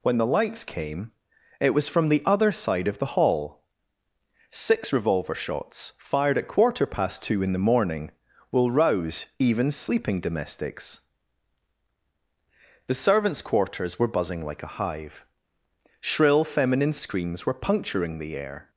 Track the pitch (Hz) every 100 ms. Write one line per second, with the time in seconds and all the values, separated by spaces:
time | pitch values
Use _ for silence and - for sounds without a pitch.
0 | 127 120 113 165 220 226 - - 76 78
1 | 113 _ _ _ _ _ 139 131 - 175
2 | 156 151 147 196 214 - - 92 92 101
3 | 135 - 143 80 73 - _ _ _ _
4 | _ _ _ _ _ - - 220 - 131
5 | 107 92 87 80 - 78 - - - _
6 | - 139 143 127 - - 233 - 139 -
7 | 92 - - 104 95 92 101 120 95 80
8 | 76 _ _ _ _ 127 123 127 160 104
9 | 82 - - _ 127 113 135 147 - 233
10 | 240 95 85 80 73 - 73 - - -
11 | _ _ _ _ _ _ _ _ _ _
12 | _ _ _ _ _ _ _ _ - 127
13 | - 214 208 147 - 110 92 - 90 -
14 | 117 98 85 85 76 76 85 - 98 78
15 | 78 - _ _ _ _ _ _ _ _
16 | - - 151 147 160 - 131 127 147 151
17 | - 95 87 87 - 127 - 208 - 98
18 | 85 80 78 71 69 73 -